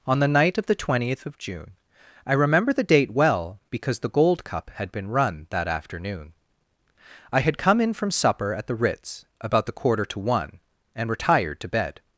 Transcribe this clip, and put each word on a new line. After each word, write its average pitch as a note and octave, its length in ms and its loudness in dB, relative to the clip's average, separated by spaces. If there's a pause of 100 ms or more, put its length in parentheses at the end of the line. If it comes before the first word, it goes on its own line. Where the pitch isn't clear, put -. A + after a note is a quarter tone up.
On C3 120 2
the C#3+ 80 4
night D3 300 4
of G#3 80 -4
the G#3+ 100 2
twentieth B2 500 -2
of D3+ 120 -10
June E2 340 -10 (540)
I C3+ 80 0
remember D#3 400 4
the C4+ 100 0
date C#3+ 280 4
well G#2+ 480 0 (100)
because B2+ 300 -4
the B2 100 -6
Gold E3 340 2
Cup - 320 -8
had G2 160 -8
been G2 180 -8
run G#2 420 -2
that F2 160 -2
afternoon E2 680 -8 (960)
I C3+ 100 2
had D3 180 0
come G#3+ 220 4
in A3+ 120 0
from G3+ 180 -4
supper G#2 440 0
at G#2+ 120 -8
the B2 80 -2
Ritz - 500 -2 (160)
about G#2 260 0
the G2+ 60 -8
quarter G#2+ 340 0
to - 120 -8
one, F#2+ 400 -2 (360)
and A2+ 160 -4
retired A2 500 0
to F2 80 -10
bed. F#2 320 -4 (160)